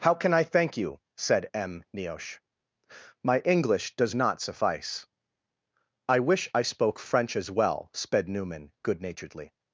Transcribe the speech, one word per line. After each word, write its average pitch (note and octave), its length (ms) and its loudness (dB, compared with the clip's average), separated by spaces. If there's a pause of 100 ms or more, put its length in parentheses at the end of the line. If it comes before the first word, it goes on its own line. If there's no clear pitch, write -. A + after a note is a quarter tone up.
"How E3+ 140 4
can F3 180 2
I E3 100 4
thank E3+ 340 2
you?" D#2+ 220 -4 (160)
said G2+ 380 0
M. F#2 300 -6 (100)
Nioche. F2 460 -10 (800)
"My C3 200 2
English D3 540 2
does A#2 200 0
not A#2 260 0
suffice." - 680 -4 (1000)
"I B2+ 120 4
wish E3+ 340 0
I A#2+ 80 2
spoke - 360 0
French A#2+ 380 0
as G2 160 -4
well," F#2+ 420 0
sped F#2+ 360 -2
Newman, F2 420 -8 (100)
good F2+ 200 -2
naturedly. E2+ 500 -12 (220)